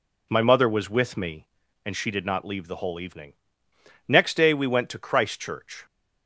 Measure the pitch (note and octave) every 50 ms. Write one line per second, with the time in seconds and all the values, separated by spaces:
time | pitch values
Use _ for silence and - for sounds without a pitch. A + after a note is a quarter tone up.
0 | _ _ _ _ _ _ A2+ A2+ A2+ A#2+ B2+ C3 C3 A2+ G#2+ G#2+ F#2 F2+ G#2 B2
1 | B2 - - A2 F#2 E2 D#2 D#2 - _ _ _ _ _ _ _ _ G#2 F#2 -
2 | - A#2 G2+ G2+ F2 G2 F#2+ F#2 - G2+ G2+ F#2+ E2+ E2 F2+ - G2 F#2 E2+ E2+
3 | F2+ F2+ - E2 D2+ C2+ _ _ _ _ _ _ _ _ _ _ _ - _ _
4 | _ - A#2+ E3 F#3+ - - - D#3+ D#3+ D3+ C#3 C#3 B2+ B2 B2 A#2+ - - A2
5 | - - - C3 A2+ - - - - - D#2+ C#2 _ - - - - _ _ _
6 | _ _ _ _ _